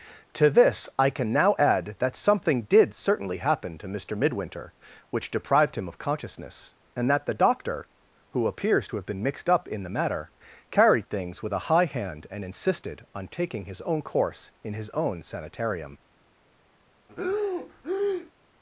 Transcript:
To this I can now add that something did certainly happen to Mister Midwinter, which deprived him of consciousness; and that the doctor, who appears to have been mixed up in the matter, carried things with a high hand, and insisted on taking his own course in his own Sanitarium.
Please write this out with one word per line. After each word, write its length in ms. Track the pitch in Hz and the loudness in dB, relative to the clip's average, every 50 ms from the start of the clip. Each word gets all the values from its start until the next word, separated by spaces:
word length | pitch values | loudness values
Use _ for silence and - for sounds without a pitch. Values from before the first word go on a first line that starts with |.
| - - - - - _ _ | -20 -20 -20 -20 -20 _ _
To 160 | - 151 147 | 4 4 6
this 400 | 143 226 240 160 107 - - - _ | 8 8 6 6 6 0 -6 -4 _
I 140 | - 135 139 | 2 2 2
can 200 | - - 123 107 | 2 0 -2 2
now 220 | 113 143 170 202 208 - | 4 4 4 4 4 4
add 380 | 143 135 104 95 85 107 104 _ | 4 4 4 2 0 -4 -4 _
that 160 | - 127 - | -2 -2 -2
something 480 | - - 202 208 196 - 175 139 123 107 | 2 2 2 2 4 2 2 0 0 2
did 320 | - 190 220 185 110 - | 6 6 6 6 6 0
certainly 420 | - - - - - 101 95 90 | -2 0 0 0 0 -2 -6 -6
happen 400 | 87 90 139 156 - - 90 82 | -2 0 0 0 0 -2 -10 -10
to 100 | 78 - | -8 -8
Mister 280 | 92 98 101 - - 107 | -6 -6 -6 -6 -6 -2
Midwinter, 580 | 101 127 156 139 101 92 80 - 80 62 - _ _ - - - - _ _ | 0 0 0 0 0 -4 -4 -8 -12 -12 -12 _ _ -20 -20 -20 -20 _ _
which 180 | - 117 - - | -4 -4 -4 -2
deprived 480 | - 107 - - 139 147 156 143 - | -6 -6 0 2 4 4 4 2 0
him 100 | 117 95 | -6 -6
of 120 | 87 - _ | -6 -10 _
consciousness; 760 | - 143 147 151 - 98 - - 76 62 - - - - _ _ _ _ _ | -4 -4 -4 -4 -6 -12 -10 -12 -12 -10 -10 -12 -12 -12 _ _ _ _ _
and 120 | 123 120 127 | -2 0 2
that 160 | 143 143 - | 2 2 0
the 80 | - 110 | -4 2
doctor, 500 | 104 175 220 247 - - 107 80 73 - _ _ _ _ _ _ _ _ _ | 4 4 4 4 2 -4 -6 -6 -6 -8 _ _ _ _ _ _ _ _ _
who 160 | - 127 113 | -2 0 0
appears 400 | 107 92 - - 214 214 143 104 | 0 -2 0 0 2 2 2 2
to 100 | - - | -2 -6
have 100 | 104 92 | -6 -4
been 180 | - 101 95 104 | -4 -6 -2 -2
mixed 260 | 135 139 - - 175 | -4 -4 -2 0 2
up 180 | 180 - - | 2 2 2
in 160 | - - 104 95 | -4 -8 -6 -6
the 60 | 90 | -4
matter, 420 | 98 131 165 143 95 80 78 - _ _ - - - - _ _ | -4 -2 -2 -2 -2 -4 -6 -10 _ _ -20 -20 -20 -20 _ _
carried 380 | - 196 220 226 160 117 95 _ | 4 4 6 6 6 4 0 _
things 340 | 113 98 90 87 87 - | -4 -4 -4 -4 -8 -8
with 120 | - 104 98 | -4 -4 -4
a 180 | 92 - - | -4 0 2
high 140 | 160 170 180 | 4 4 4
hand, 400 | 147 - 127 104 92 76 78 87 - | 2 -2 -4 -4 -4 -8 -10 -12 -10
and 140 | 101 104 101 | -10 -8 -8
insisted 640 | 92 - - - 185 180 - - 92 76 - - _ _ | -8 -6 -2 0 0 0 -2 -6 -10 -12 -12 -16 _ _
on 140 | 101 98 - | -10 -10 -10
taking 360 | - - 175 170 - 107 98 | -6 -6 -6 -4 -4 -8 -8
his 160 | 98 95 - | -8 -10 -8
own 220 | - - 165 156 | -4 -2 -2 -2
course 500 | - - - 143 107 85 - - - - _ _ | -4 -2 0 2 2 2 -2 -8 -14 -14 _ _
in 120 | - 110 104 | -10 -8 -8
his 160 | 107 107 104 | -8 -8 -6
own 320 | - 151 165 131 92 85 | -4 -2 -2 -2 -2 -4
Sanitarium. 760 | 76 - - 92 78 78 - - 117 113 101 85 76 69 71 _ _ _ _ _ _ _ _ _ _ _ _ _ _ _ _ _ _ _ _ _ _ _ - - - 359 392 427 415 403 370 330 - - - _ _ 285 381 392 403 403 381 339 285 - _ _ _ _ _ _ | -8 -8 -8 -8 -10 -10 -6 -4 -4 -2 -2 -4 -6 -12 -14 _ _ _ _ _ _ _ _ _ _ _ _ _ _ _ _ _ _ _ _ _ _ _ -10 -6 -4 -2 -2 -2 -2 -2 -4 -6 -8 -12 -18 _ _ -6 -4 -2 -2 -2 -2 -4 -8 -12 _ _ _ _ _ _